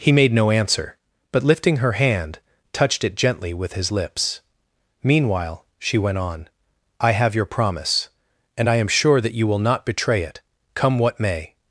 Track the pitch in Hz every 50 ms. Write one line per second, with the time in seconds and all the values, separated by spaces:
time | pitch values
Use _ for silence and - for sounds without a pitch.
0 | - 151 143 143 139 127 113 113 107 107 107 110 104 - - - 78 - - _
1 | _ _ _ _ _ _ - 131 139 143 160 - - 180 160 127 123 127 101 104
2 | 139 131 110 92 80 78 80 - _ _ _ _ _ _ - - 143 131 - -
3 | - 101 92 - - 127 117 - 98 87 85 87 92 90 - 98 87 - 104 101
4 | 85 - _ - - - - - _ _ _ _ _ _ _ _ _ _ _ _
5 | - 127 147 160 143 113 95 90 85 80 80 - _ _ _ _ - - - 113
6 | 98 101 95 95 92 90 82 80 80 _ _ _ _ _ _ _ _ _ _ _
7 | - 117 110 101 123 117 104 110 104 - - - 117 101 90 73 76 - - -
8 | - - _ _ _ _ _ _ _ _ _ - 113 117 117 117 110 101 - -
9 | - 151 143 131 110 117 117 113 113 107 104 101 104 113 127 127 _ - 110 -
10 | - - 117 101 85 78 - - _ _ _ _ _ _ _ - - 135 131 120
11 | 117 120 - - 110 101 87 80 80 - _ _ _ _